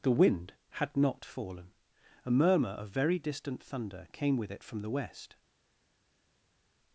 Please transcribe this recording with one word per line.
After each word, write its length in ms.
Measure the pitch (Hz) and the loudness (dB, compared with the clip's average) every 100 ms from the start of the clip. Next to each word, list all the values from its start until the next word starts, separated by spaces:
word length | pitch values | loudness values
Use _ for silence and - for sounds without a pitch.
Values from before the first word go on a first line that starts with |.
The 80 | 135 | 4
wind 420 | 120 175 90 87 - _ | 6 6 4 -4 -18 _
had 260 | - 143 139 | -6 -2 2
not 300 | 139 - - | 2 0 -12
fallen; 460 | - 95 92 90 _ _ _ _ _ | -8 -8 -10 -16 _ _ _ _ _
a 60 | 127 | 0
murmur 400 | 123 170 180 110 | 4 6 4 2
of 180 | 101 107 | -4 -6
very 300 | 135 147 180 | -2 0 0
distant 440 | 151 139 - 127 | -2 -6 -8 -10
thunder 460 | - 127 107 92 87 | -8 -8 -6 -8 -14
came 260 | - 143 131 | -2 0 0
with 120 | 101 | -2
it 140 | 98 | -8
from 140 | - 110 | -8 -8
the 100 | 107 | -4
west. 480 | 135 113 - - - _ _ _ _ _ _ _ _ _ _ _ _ _ _ _ | -4 -6 -12 -20 -20 _ _ _ _ _ _ _ _ _ _ _ _ _ _ _